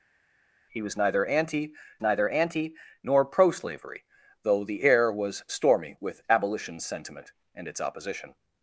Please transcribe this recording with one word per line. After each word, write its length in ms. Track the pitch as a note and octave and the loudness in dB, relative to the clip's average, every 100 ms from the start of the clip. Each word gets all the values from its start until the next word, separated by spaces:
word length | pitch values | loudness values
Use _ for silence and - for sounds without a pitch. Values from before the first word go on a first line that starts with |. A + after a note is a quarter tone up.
| _ _ _ _ _ _ _ | _ _ _ _ _ _ _
He 120 | A#2 | -8
was 140 | G#2 G#2 | -8 0
neither 300 | G2+ G2 G2+ | 2 2 0
anti 480 | D3 D#3+ D3+ D3+ - - _ | 0 0 -4 -6 -12 -20 _
neither 280 | G#2+ G2+ G#2 | -2 0 0
anti 460 | D3+ E3+ D#3+ D#3 - - _ | 0 -2 -2 -6 -10 -20 _
nor 220 | - C#3 | 2 2
pro 260 | C3+ - F#3 | 4 4 4
slavery, 520 | - E2+ D2 C2+ - _ _ _ _ | 4 -8 -10 -14 -16 _ _ _ _
though 220 | G#2+ G2+ | 2 2
the 180 | G2+ G2+ | 2 0
air 300 | C#3 A#2+ A#2 | 4 6 4
was 300 | G#2 G2+ F#2+ - | 0 -4 -6 -12
stormy 500 | - D3 G#2+ D2+ - | 0 4 4 2 -10
with 220 | G2 - - | -10 -10 2
abolition 500 | A2+ G2+ G#2+ - - | 2 2 -4 -8 -12
sentiment 520 | - F2 - C#2+ - _ _ | -10 -10 -10 -16 -18 _ _
and 120 | - D#2+ | -12 -12
its 120 | D2 | -6
opposition. 560 | D2 D#2+ F2 F#2 C#2 _ _ _ | -8 -6 -8 -8 -12 _ _ _